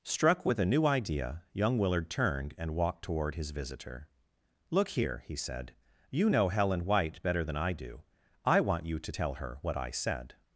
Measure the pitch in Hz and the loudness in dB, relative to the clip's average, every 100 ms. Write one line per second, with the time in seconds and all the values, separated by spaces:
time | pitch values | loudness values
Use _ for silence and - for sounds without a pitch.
0 | - - 156 175 - 113 92 139 156 139 | -6 2 4 4 2 2 4 4 4 2
1 | 104 73 64 80 _ - 107 123 95 87 | 0 -2 -2 -6 _ 0 2 4 4 2
2 | 80 - 113 69 69 - 82 78 85 - | 0 0 0 0 -4 -4 -4 2 0 0
3 | - 80 76 76 76 73 67 65 - 64 | -4 0 0 -2 -6 -6 -8 -8 -10 -12
4 | 69 _ _ _ _ _ _ 170 202 - | -14 _ _ _ _ _ _ 0 0 0
5 | 76 57 - 73 - 62 65 - _ _ | -2 -2 -8 -8 -6 -8 -8 -14 _ _
6 | _ 139 220 135 95 104 98 90 85 104 | _ 0 4 4 4 4 2 2 2 2
7 | 82 - 90 87 78 76 85 80 64 58 | 2 -2 0 0 0 -2 -2 -4 -8 -12
8 | - _ _ _ - 180 123 85 80 80 | -18 _ _ _ 2 2 2 0 0 -4
9 | - - 78 67 65 67 85 71 64 - | -4 -4 -4 -4 -8 -6 -4 -4 -4 -4
10 | - 69 62 - _ | -4 -4 -8 -18 _